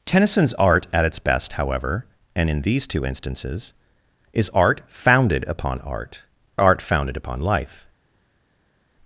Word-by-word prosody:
Tennyson's 195 -5 +5
art 95 -4 +4
at 80 0 +3
its 80 - -2
best, 65 - 0
however, 65 -2 -4 0.3
and 85 -1 +1
in 75 -1 -2
these 130 - -1
two 75 -4 -3
instances 65 0 -6 0.6
is - - +1
art - - +4
founded 125 -1 +3
upon 65 -2 -5
art, - - -11 0.4
art - - +6
founded 70 -2 -2
upon 60 - -9
life. - - -3
80 Hz, 135 wpm, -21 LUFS, -, 0.6 s, art